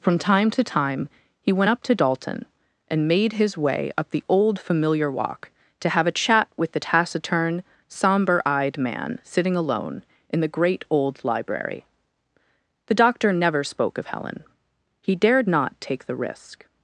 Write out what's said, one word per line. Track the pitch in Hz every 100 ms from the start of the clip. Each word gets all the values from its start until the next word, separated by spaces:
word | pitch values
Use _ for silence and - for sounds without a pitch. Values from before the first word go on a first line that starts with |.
From | - 170
time | 190 196 214
to | 233
time | 240 156 139 135 143 _ _ _
he | -
went | 190 196
up | 240
to | -
Dalton | 220 135 131 - - - _ _ _ _
and | 156 156
made | 180 220
his | 214 208 180
way | 147 135 143 -
up | 151
the | 151 -
old | 190 214 196
familiar | - 165 156 156 147
walk | 131 113 - - _ _ _
to | 170
have | 170 165
a |
chat | - - 220 -
with | - 165
the | 151
taciturn, | - 165 170 165 - 175 165 175 - _ _
somber | - 196 196 185 180
eyed | 143 143 139 143
man | 123 - 69 -
sitting | - - 175 180
alone | 156 110 78 69 _ _ _
in | 160
the | 156
great | 160 180 185 -
old | 151 139 135
library. | 127 113 - 87 - - _ _ _ _ _ _ _ _ _ _ _
The |
doctor | 214 240 247 214
never | 175 170 151
spoke | 143 - 113 -
of | -
Helen. | - - - - _ _ _ _ _
He | - 185
dared | 214 262 208
not | 160 131 -
take | - 131 -
the | 123
risk. | 120 - - - - _